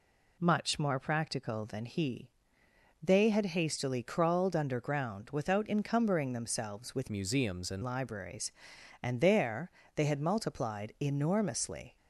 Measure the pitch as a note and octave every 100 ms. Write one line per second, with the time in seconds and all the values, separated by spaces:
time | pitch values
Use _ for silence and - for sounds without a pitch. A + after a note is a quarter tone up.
0 | _ _ _ _ E3+ D#3+ - - D3 C3+
1 | - D#3 D#3 C#3 - A2 G#2+ G#2+ A#2 -
2 | D3 A2 - _ _ _ _ _ _ _
3 | D#3+ F#3+ A3 G#3 G3+ F3+ D#3+ - C3+ B2+
4 | - - E3 F3 F#3+ F3 C#3+ B2 - D3
5 | B2 G2 A2+ D3 D3 G3 G#3+ G#3 G3 A#3
6 | A3+ F3 C3+ A#2+ A#2 - G#2+ G#2 B2 C3+
7 | B2+ G2+ F#2+ C3+ A#2 F2+ F2+ F#2+ B2 B2+
8 | B2+ G#2 F2+ G#2+ - - - - - -
9 | B2 B2 E3 G#3+ B2+ A2 E3+ - - -
10 | D3 C#3+ D#3 A3 D3+ - A#2+ G#2 A2 -
11 | C#3+ C#3+ D3+ G#3 F#3+ A#2+ - D2 C3+ _